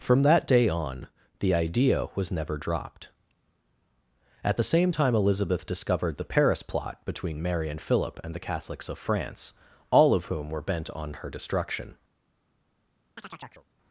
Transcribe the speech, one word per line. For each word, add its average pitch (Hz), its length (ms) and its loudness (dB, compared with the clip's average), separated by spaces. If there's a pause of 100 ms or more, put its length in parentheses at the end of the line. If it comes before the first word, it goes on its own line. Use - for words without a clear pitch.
From 131 220 4
that 160 240 4
day 123 200 6
on, 76 420 -2 (320)
the 95 120 2
idea 85 600 2
was 95 160 -2
never 78 260 -2
dropped. - 520 -6 (1300)
At 107 140 2
the 113 80 0
same 175 300 2
time 131 240 2
Elizabeth 98 500 2
discovered 87 520 -2
the - 120 -8
Paris 131 320 2
Plot - 420 -8
between 82 380 -6
Mary 85 260 -2
and 76 120 -6
Philip 98 420 0
and 82 100 -8
the 78 140 -8
Catholics - 420 -6
of - 80 -6
France, - 580 -4 (360)
all 139 240 6
of 87 120 0
whom 76 240 -6
were 78 120 -4
bent 85 280 -4
on 76 240 -8
her - 160 -10
destruction. - 680 -6 (1900)